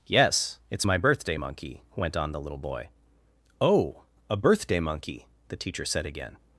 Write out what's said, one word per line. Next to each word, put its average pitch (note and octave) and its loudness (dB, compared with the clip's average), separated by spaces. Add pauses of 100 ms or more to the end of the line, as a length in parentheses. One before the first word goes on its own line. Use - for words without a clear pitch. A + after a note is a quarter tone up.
"Yes. G#2+ 2 (140)
It's - -2
my F#2+ 4
birthday F#2+ 2
Monkey," C#2 -8 (120)
went E2+ -2
on D2+ -2
the D2 -6
little D2 -8
boy. C2+ -8 (720)
"Oh! C#3+ 2 (260)
A G#2+ 2
birthday G2+ 4
monkey!" D#2 -6 (180)
the - -8
teacher E2 -8
said D2+ -2
again. D2 -10 (240)